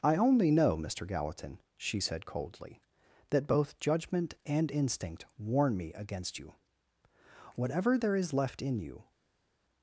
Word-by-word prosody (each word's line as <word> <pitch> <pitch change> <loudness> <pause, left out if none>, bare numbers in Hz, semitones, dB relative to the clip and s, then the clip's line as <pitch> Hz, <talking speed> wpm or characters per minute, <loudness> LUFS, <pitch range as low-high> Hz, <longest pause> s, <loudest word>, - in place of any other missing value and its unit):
"I 150 +1 +6
only 235 -4 +6
know, 150 - +6
Mister 80 -1 -5
Gallatin," 75 +1 -6 0.2
she - - -2
said - - -2
coldly, - - -9 0.5
"that 140 -1 +2
both 145 0 +1
judgment 165 +2 0
and 155 0 +1
instinct 130 - -2
warn 120 +2 +2
me 85 -3 -7
against 100 -3 -7
you. - - -13 1.0
Whatever 175 - +2
there 215 -5 +1
is 180 -5 -1
left 135 -1 -1
in 130 -5 -2
you - - -12
145 Hz, 140 wpm, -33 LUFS, 110-165 Hz, 1.0 s, I